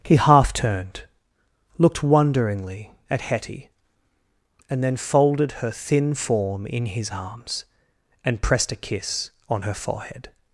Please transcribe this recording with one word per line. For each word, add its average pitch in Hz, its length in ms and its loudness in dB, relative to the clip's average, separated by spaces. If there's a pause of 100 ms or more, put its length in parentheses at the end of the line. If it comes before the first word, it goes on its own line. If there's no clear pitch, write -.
He - 120 6
half 143 360 6
turned, 95 520 -6 (720)
looked 165 260 2
wonderingly 113 880 2 (180)
at 135 120 -2
Hetty, - 480 -6 (1000)
and 131 140 -2
then 131 140 0
folded 143 560 2
her 117 180 -6
thin 143 440 0
form 101 500 -2
in 120 200 -4
his 101 260 -6
arms 98 540 -10 (580)
and 120 180 -2
pressed - 300 0
a - 40 -6
kiss - 560 -8 (180)
on 104 140 -2
her 98 120 -4
forehead. - 560 -8 (240)